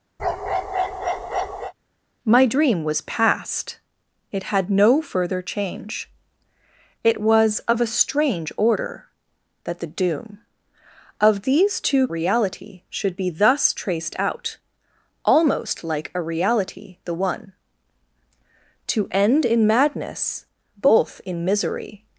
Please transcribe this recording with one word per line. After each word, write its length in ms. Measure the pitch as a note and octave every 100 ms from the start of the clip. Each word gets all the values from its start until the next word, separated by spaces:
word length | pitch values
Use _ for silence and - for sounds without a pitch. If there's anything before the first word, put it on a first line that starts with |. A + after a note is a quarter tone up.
| _ _ F5 - - - - - - - - - - - - - - _ _ _ _ _
My 200 | A3+ A#3+
dream 380 | C4 C4 D#4 F3+
was 180 | D3+ D#3
past; 800 | - - F3 - F3+ - - - _ _ _ _ _
it 140 | G3
had 240 | - G3+ F#3
no 320 | G3 G#3+ C#4+
further 400 | D#4 F#3 F3+ F#3
change. 720 | F3+ - G3 E3 G#3+ - - _ _ _ _ _ _ _ _ _
It 160 | A3+ -
was 420 | G#3+ A3 A3 G#3
of 200 | - A#3
a 180 | A3+ -
strange 540 | - C#4 D4+ F3 D#3+ -
order, 480 | A3 G#3+ - - _ _ _ _ _ _
that 140 | - F3
the 80 | D#3
doom 540 | - F3+ D#3 - - _ _ _ _ _ - - _
Of 240 | G#3+ G3+
these 380 | B3+ C#4+ G4+ -
two 260 | - C4+ C4
reality 760 | E3 E3 A#3 G#3+ - - F3+ _
should 260 | - G3 F3
be 140 | F#3
thus 420 | D#3+ G#3+ C#4 -
traced 440 | - - E3 - -
out 380 | G3 - - - _ _ _ _ _ _
Almost 580 | - C#4+ D#4+ E3+ - -
like 300 | E3 D3+ D3+
a 80 | F3+
reality, 760 | E3 E3 F#3+ A#3 F#3 - - F3+ -
the 80 |
one 400 | E3+ F#3 C#3+ G3 _ _ _ _ _ _ _ _ _ _ _ _ _ -
To 200 | A3 G3
end 340 | G3 G#3 D4 C4
in 200 | A#3 G#3+
madness 800 | A3+ C#4+ F3 A2+ - - - _ _ _ -
both 380 | F#3 G#3+ E3 - -
in 180 | E3+
misery. 600 | F3 G3+ F3 E2 - G#3 _